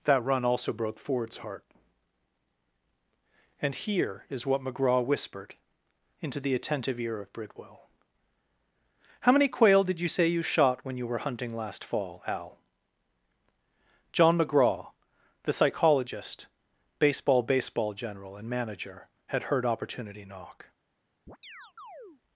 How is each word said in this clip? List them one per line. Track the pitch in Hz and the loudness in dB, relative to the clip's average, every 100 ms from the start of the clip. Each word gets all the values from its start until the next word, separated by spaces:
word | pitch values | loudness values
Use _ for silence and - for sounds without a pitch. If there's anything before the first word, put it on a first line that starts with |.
That | - 139 | 4 2
run | 120 131 | 2 0
also | 123 123 - | 2 0 -2
broke | 107 110 107 | -2 -6 -6
Ford's | - 127 113 - | -4 -4 -4 -8
heart. | 110 98 _ _ _ _ _ _ _ _ _ _ _ _ _ _ _ _ _ _ _ _ | -10 -12 _ _ _ _ _ _ _ _ _ _ _ _ _ _ _ _ _ _ _ _
And | 147 | -4
here | - - 196 120 98 - | -4 -2 0 -2 -4 -10
is | 131 135 | -6 -2
what | 135 | -2
McGraw | 131 123 135 127 | -2 0 2 2
whispered | 123 143 - 98 101 - _ _ _ _ _ _ | 2 -2 -2 -10 -14 -20 _ _ _ _ _ _
into | 156 139 | -8 -4
the | 139 | -2
attentive | 127 - 147 123 120 | -2 0 -2 -2 -4
ear | 117 107 | -6 -6
of | 98 | -10
Bridwell: | - 107 - 104 - _ _ _ _ _ _ _ _ _ _ _ _ _ _ | -12 -12 -14 -18 -20 _ _ _ _ _ _ _ _ _ _ _ _ _ _
"How | - | 4
many | 277 277 | 6 4
quail | - 214 196 | 6 6 6
did | 185 165 | 4 -2
you | 170 | 0
say | - 170 | 4 4
you | 170 | 2
shot | 160 - 135 127 | 0 4 4 4
when | 135 127 | -6 -6
you | |
were | 120 123 143 | -4 -2 -2
hunting | 120 120 | -4 -6
last | 113 107 - | -4 -6 -8
fall, | - 113 92 87 - | -4 -2 -4 -8 -4
Al?" | 98 85 - _ _ _ _ _ _ _ _ _ _ _ _ _ _ _ | -4 -6 -16 _ _ _ _ _ _ _ _ _ _ _ _ _ _ _
John | - 165 170 | 4 4 6
McGraw, | 160 143 120 - - _ _ _ _ _ | 4 4 4 2 -8 _ _ _ _ _
the | - | -2
psychologist, | - 147 - 165 143 123 104 - - - _ _ _ _ _ | 2 2 4 4 4 0 -8 -10 -12 -14 _ _ _ _ _
baseball | 147 139 - 127 | 2 2 4 4
baseball | 117 135 - - 107 | 4 0 0 -2 -4
general | 104 113 98 98 98 | -4 -8 -8 -12 -12
and | 113 | -6
manager, | 123 113 101 101 92 - _ - | -4 -4 -6 -10 -12 -20 _ -6
had | 131 | -4
heard | - 135 | 0 0
opportunity | 120 117 113 - 107 101 101 | 0 -2 -4 -8 -10 -12 -14
knock. | 95 87 - - _ _ _ _ _ - - - 906 - - 1047 640 415 277 _ | -14 -16 -18 -20 _ _ _ _ _ -20 -20 -18 -18 -20 -20 -18 -16 -18 -20 _